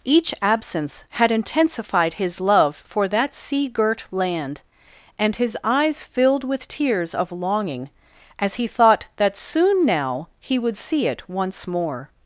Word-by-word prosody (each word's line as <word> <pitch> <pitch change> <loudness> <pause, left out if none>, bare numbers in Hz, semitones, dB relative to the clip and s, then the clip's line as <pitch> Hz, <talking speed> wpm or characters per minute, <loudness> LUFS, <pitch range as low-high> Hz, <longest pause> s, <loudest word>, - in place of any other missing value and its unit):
Each 325 +5 +4
absence 200 -8 -1
had 230 -1 +3
intensified 225 - +1
his 185 -2 -4
love 185 -7 +5
for 205 -2 0
that 235 +8 0
sea 280 0 -2
girt 225 -2 -1
land, 170 -7 -3 0.6
and 215 0 +2
his 240 -2 -1
eyes 290 +6 +1
filled 265 +2 +2
with 260 0 -4
tears 220 - -1
of 180 0 -2
longing 180 -7 -3 0.5
as 200 -1 -1
he 245 - -2
thought 225 -1 +5
that 200 -1 +1
soon 360 - +3
now 140 - 0
he 260 - -1
would 235 -4 -2
see 310 -3 -1
it - - -4
once 190 0 -4
more. 160 -7 -4
215 Hz, 150 wpm, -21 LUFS, 180-255 Hz, 0.6 s, love